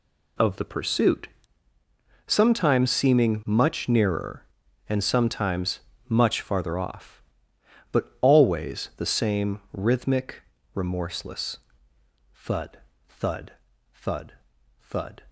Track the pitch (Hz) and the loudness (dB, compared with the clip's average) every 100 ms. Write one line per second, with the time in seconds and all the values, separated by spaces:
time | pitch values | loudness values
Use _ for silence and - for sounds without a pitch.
0 | _ _ _ - 110 - 101 - - - | _ _ _ -2 -2 0 -8 -6 -6 0
1 | 214 - - _ _ _ _ _ _ _ | 2 0 -8 _ _ _ _ _ _ _
2 | _ _ - - 226 233 156 127 127 - | _ _ -4 2 2 2 2 4 2 2
3 | 135 123 117 107 104 107 143 - - 117 | 4 4 2 0 0 2 2 0 0 2
4 | 101 82 50 - _ _ _ _ - 107 | 2 0 -6 -14 _ _ _ _ -4 -2
5 | - 127 117 - 101 90 90 - _ _ | 0 0 0 0 -2 -2 -4 -6 _ _
6 | _ 117 120 - - 95 87 87 92 - | _ 2 2 0 -4 -4 -2 -4 -6 -10
7 | - - _ _ _ _ _ - _ 120 | -20 -20 _ _ _ _ _ -20 _ -2
8 | - _ 131 151 117 80 71 - - - | -2 _ 6 6 6 2 -4 -10 -12 -8
9 | 87 - 110 104 101 101 _ 104 104 127 | -4 -2 0 0 -2 -4 _ -4 0 0
10 | - 131 127 - _ _ _ - 90 90 | 0 -2 -4 -20 _ _ _ -6 -4 -4
11 | 85 - - 95 - - _ _ _ _ | -6 -8 -10 -10 -10 -12 _ _ _ _
12 | _ _ _ _ - 92 76 - - _ | _ _ _ _ -6 -4 -4 -16 -20 _
13 | _ _ 95 98 95 - _ _ _ _ | _ _ -4 -4 -12 -20 _ _ _ _
14 | - 78 78 - _ _ _ _ _ 95 | -6 -6 -8 -20 _ _ _ _ _ -8
15 | - - - | -8 -14 -20